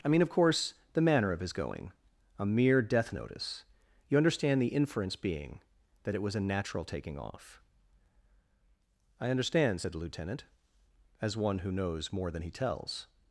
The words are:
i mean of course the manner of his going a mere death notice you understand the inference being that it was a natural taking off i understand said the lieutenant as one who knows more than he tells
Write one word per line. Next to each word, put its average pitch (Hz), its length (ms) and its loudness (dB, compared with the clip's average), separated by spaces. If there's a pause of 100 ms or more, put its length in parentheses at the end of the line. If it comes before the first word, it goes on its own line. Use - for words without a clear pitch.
i - 40 0
mean 160 140 6
of 170 80 4
course - 440 2 (200)
the 160 80 2
manner 139 300 4
of 85 80 -2
his 90 140 -4
going 53 380 -6 (480)
a 101 60 -2
mere 127 360 6
death 117 320 0
notice - 540 -10 (420)
you 139 100 4
understand 147 440 4
the 120 60 2
inference 120 480 -2
being 73 460 -6 (420)
that 101 120 -4
it 92 60 -2
was 101 140 -4
a 107 60 0
natural 98 440 -2
taking 73 340 -8
off - 420 -14 (1600)
i 120 100 -2
understand 127 520 2
said 87 140 -6
the 82 60 -8
lieutenant 82 460 -8 (760)
as 107 160 -2
one 104 220 0
who 95 120 -4
knows 90 420 -4
more 92 180 -2
than 82 120 -6
he 82 80 -8
tells - 560 -6 (240)